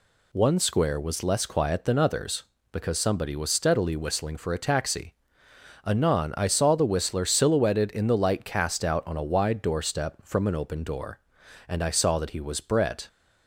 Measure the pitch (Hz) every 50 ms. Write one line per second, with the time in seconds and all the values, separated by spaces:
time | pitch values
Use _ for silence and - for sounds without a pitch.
0 | _ _ _ _ _ _ - 95 107 131 165 180 - - - 95 82 76 73 73
1 | 73 80 80 - - 90 95 104 - - - - 76 73 85 - _ - 123 139
2 | 156 - - 57 50 - - - - _ _ _ _ _ - - - - 82 -
3 | - 110 107 87 - 73 73 73 78 - - - - 160 170 123 92 85 80 78
4 | 78 73 - - - 78 80 - - 90 85 90 - - 143 135 - - - -
5 | - 85 _ _ _ _ _ _ _ - - - - - - - _ - 104 113
6 | 147 170 139 90 78 78 - - 101 92 - - 143 147 160 160 - 110 95 90
7 | - - - 92 90 - - - 135 147 165 147 120 107 101 107 107 101 - 107
8 | 107 117 120 104 98 92 98 - - - - 101 87 85 - - - 85 80 82
9 | - - 82 78 73 76 85 95 98 107 113 107 - - 80 78 - - - -
10 | 76 78 - - - - - 101 101 104 87 78 73 - 78 80 82 - 73 65
11 | - - - _ _ _ _ _ - - - - - - 90 85 82 82 - -
12 | - 90 82 80 78 78 - 80 71 73 73 - - - 110 113 98 62 - -
13 | - - _ _ _ _ _ _ _